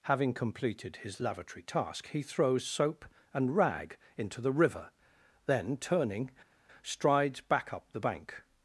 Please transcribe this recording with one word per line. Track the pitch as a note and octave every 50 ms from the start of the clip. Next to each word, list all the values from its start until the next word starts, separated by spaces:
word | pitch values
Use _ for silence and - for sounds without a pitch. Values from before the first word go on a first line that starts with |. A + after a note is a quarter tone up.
| _
Having | - C#3 C3 C#3+ B2+ B2
completed | - B2 A2+ - - C3+ A#2+ G2+ - - F#2 -
his | - - G#2 F#2 -
lavatory | A#2+ A2+ F#2+ F2+ F2 - - -
task, | - - - E3 A2 D#2+ - - -
he | - - D3+ C#3
throws | - - - D#3+ C3 C3 B2+ -
soap | - - - D3+ D3+ D#3 _ - - _ _ _ _ -
and | C#3+ C3 B2+ D3
rag | G#3 F#3 B2 F2 D2+ D2+ - - _ - - _
into | - A2 F#2+ - -
the | A#2 C3+
river; | C3+ D3 E3+ C3 F#2+ E2 - - _ _ _ _ _ _ _ _ _ _ _
then, | - C#3 A#2+ F2 G#2+ C#3+
turning, | B2+ - - F#3 F3+ C#3+ A2 F#2+ G#2+ C3 C3 - - - _ _ _ _ _ - -
strides | - - - - - D3 C#3 C#3+ C#3+ C#3+ C3 -
back | - _ D#3 C3 - -
up | - F2+ _ _ -
the | A2
bank. | - B2 G2 D#2 D#2+ - - - _ _ _ _